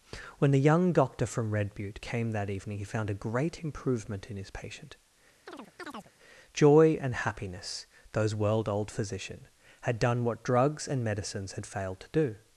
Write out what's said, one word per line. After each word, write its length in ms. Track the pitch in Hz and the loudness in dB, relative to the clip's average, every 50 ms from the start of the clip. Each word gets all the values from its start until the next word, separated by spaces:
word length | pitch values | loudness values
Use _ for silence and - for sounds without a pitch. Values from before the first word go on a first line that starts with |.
| _ - - - - - - - | _ -16 -16 -14 -14 -16 -2 2
When 120 | 156 139 | 4 4
the 80 | 139 135 | 4 6
young 320 | 135 151 151 175 185 180 | 6 6 6 6 4 4
doctor 340 | 160 165 135 120 - - 127 | 4 4 2 2 0 -4 -6
from 260 | 110 - 131 117 107 | -4 -2 -4 -2 0
Red 220 | 107 107 104 101 - | 0 0 -2 -2 -4
Butte 280 | - 104 98 104 - | -8 -10 -10 -10 -12
came 300 | - - - 117 117 113 | -10 -6 -4 -4 -2 -2
that 180 | 110 107 101 101 | -2 -4 -4 -4
evening 300 | 101 95 - 110 104 | -6 -6 -6 -8 -8
he 60 | 101 101 | -8 -8
found 260 | - - 113 107 101 | -6 -4 -4 -2 -4
a 40 | 101 | -4
great 500 | 101 - 113 110 123 147 175 - - - | -4 -6 -4 -2 -2 -2 -2 -4 -6 -8
improvement 680 | 151 - - - 135 127 113 104 - 107 98 - - | -8 -8 -4 -2 -2 -2 -2 -4 -8 -10 -10 -8 -10
in 60 | 101 | -10
his 140 | 98 95 - | -10 -10 -12
patient. 460 | - - - 107 - - - 139 - _ _ _ _ _ _ _ _ _ _ - 359 285 220 - _ - 359 311 262 214 - - _ _ - - - - - _ - | -12 -14 -14 -14 -14 -16 -18 -20 -20 _ _ _ _ _ _ _ _ _ _ -16 -16 -16 -16 -18 _ -16 -16 -14 -14 -14 -16 -18 _ _ -20 -20 -20 -20 -20 _ 2
Joy 440 | - 156 147 147 156 160 160 160 - | 6 8 10 10 10 10 8 6 2
and 140 | 139 131 117 | -2 -4 -4
happiness, 720 | - - - - - - 95 90 90 - - - - - _ _ - _ - - | -2 -4 -4 -4 -4 -10 -10 -10 -12 -12 -12 -12 -12 -14 _ _ -20 _ -4 -2
those 200 | 113 107 110 107 | 0 0 0 0
world 340 | 107 107 104 110 113 110 110 | 0 2 2 2 2 0 0
old 220 | 101 104 107 - | -2 -2 -2 -4
physician, 580 | - - 110 98 98 98 - - - - - - _ _ _ - - _ | -4 -6 -6 -4 -6 -10 -10 -12 -14 -16 -18 -20 _ _ _ -20 -20 _
had 180 | - 127 120 104 | -4 -4 0 2
done 240 | - 123 120 123 120 | 2 2 2 2 0
what 180 | 117 110 - | 0 -2 -2
drugs 460 | - - 123 120 127 147 151 151 - - | 0 2 4 4 4 4 2 -2 -6 -4
and 160 | 143 131 120 | -2 -2 0
medicines 480 | 110 104 104 - - - 104 98 95 | 0 -2 -2 -4 -6 -8 -8 -8 -8
had 140 | - - 104 | -8 -10 -10
failed 340 | - - 104 95 92 92 - | -8 -8 -6 -6 -6 -8 -10
to 80 | - - | -14 -2
do. 240 | - 156 156 123 101 101 _ _ _ | 0 0 0 0 -4 -10 _ _ _